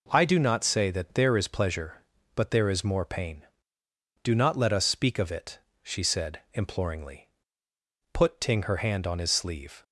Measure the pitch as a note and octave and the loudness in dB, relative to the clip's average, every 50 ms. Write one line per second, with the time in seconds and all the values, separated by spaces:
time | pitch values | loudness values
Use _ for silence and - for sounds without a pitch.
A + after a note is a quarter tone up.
0 | _ - - D3 F3 D3+ F#3 F3 C#3+ B2 A2+ G#2+ - - - A2 G2+ F#2+ F2+ F#2+ | _ 2 4 4 4 6 4 4 4 4 2 2 0 0 2 2 2 2 0 -2
1 | F2 _ - - C3 C3 A#2+ G#2 F#2+ - - - G#2 F#2 - E2 D#2+ D#2+ - - | -6 _ 0 2 2 4 4 2 0 -2 -2 -2 -2 0 0 -4 -8 -10 -12 -20
2 | _ _ _ _ _ _ _ - A2 - - A#2 G#2+ G2+ F#2+ F#2 - G#2 F#2+ F#2+ | _ _ _ _ _ _ _ -4 -2 2 2 2 2 2 0 -2 -2 -2 -2 -2
3 | F2 - - - F#2 E2 D#2 D2 - _ _ _ _ _ _ _ _ _ _ _ | -4 -4 -6 -6 -6 -8 -10 -14 -18 _ _ _ _ _ _ _ _ _ _ _
4 | _ _ _ _ _ B2 A#2 A2+ C3 D#3 - C3+ A#2+ G#2+ G#2 F#2+ - - - - | _ _ _ _ _ 2 2 4 4 2 2 2 2 2 2 2 2 0 -2 0
5 | - B2+ - - F#2+ F2 F2 - _ - - - _ _ _ _ _ - - - | 0 0 0 0 -4 -2 -4 -10 _ -12 -18 -18 _ _ _ _ _ -10 -8 -4
6 | F2+ - - F#2+ E2 D#2 D2+ - _ _ - - G2+ - - - F#2 E2+ D#2+ D#2 | -2 -2 -2 -2 -4 -6 -8 -14 _ _ -4 -4 -4 -4 -2 -2 -2 -2 -4 -6
7 | D2 C#2+ D2 - _ _ _ _ _ _ _ _ _ _ _ _ _ _ _ _ | -10 -14 -16 -18 _ _ _ _ _ _ _ _ _ _ _ _ _ _ _ _
8 | _ _ _ - E3+ E3 - _ - - A#2 G#2+ G2 - G2 F2 A2 A2+ G#2 F#2+ | _ _ _ 2 2 2 2 _ -2 0 0 0 0 -2 -2 -2 0 -2 -2 -2
9 | F2 F2 F2 F2 E2+ E2+ - - - F2 E2 D2 C#2 C#2+ - - _ _ | -2 -4 -4 -2 -2 -2 -2 -2 -2 -4 -8 -8 -10 -16 -18 -20 _ _